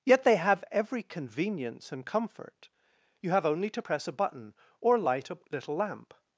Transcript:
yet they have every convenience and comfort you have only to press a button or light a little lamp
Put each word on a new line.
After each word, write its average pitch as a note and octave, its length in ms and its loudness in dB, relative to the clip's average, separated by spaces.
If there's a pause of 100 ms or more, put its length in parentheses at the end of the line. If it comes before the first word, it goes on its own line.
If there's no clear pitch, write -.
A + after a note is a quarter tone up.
yet B3+ 200 6
they A#3+ 120 8
have F#3 360 2
every G#3+ 320 -2
convenience C#3 880 -6
and C3 140 -10
comfort - 640 -6 (520)
you F3 100 -2
have F3+ 140 2
only E3 260 0
to A3+ 100 -6
press D#3 280 -4
a D#3+ 60 -8
button B2+ 400 -6 (280)
or A#3+ 160 4
light C3+ 320 0
a E3+ 80 -8 (140)
little D3 240 -6
lamp - 380 -6 (240)